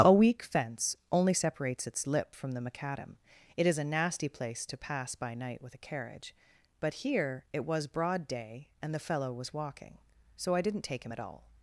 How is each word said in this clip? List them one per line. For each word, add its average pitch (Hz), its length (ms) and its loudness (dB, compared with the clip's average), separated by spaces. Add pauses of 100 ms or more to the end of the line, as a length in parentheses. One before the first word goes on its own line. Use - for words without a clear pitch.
A 180 80 12
weak 220 300 8
fence - 560 -2 (140)
only 185 220 4
separates 143 520 0
its - 220 -6
lip 139 260 0
from 135 200 -6
the 123 180 -4
macadam. - 460 -8 (380)
It 170 120 4
is 165 100 6
a 151 60 0
nasty 156 440 0
place 120 380 -6
to - 120 -10
pass 135 360 -6
by 117 220 -6
night 123 260 -6
with 127 140 -16
a - 80 -20
carriage; - 500 -8 (460)
but - 260 -2
here 151 480 0
it 147 120 -2
was 160 200 0
broad 165 420 -2
day, 120 420 -8 (120)
and 156 140 -4
the 151 100 -4
fellow 139 260 0
was 123 220 -8
walking. - 460 -8 (360)
So 180 200 0
I 180 60 4
didn't 208 200 0
take - 240 -6
him 123 80 -8
at 117 80 -6
all. 90 300 -12 (140)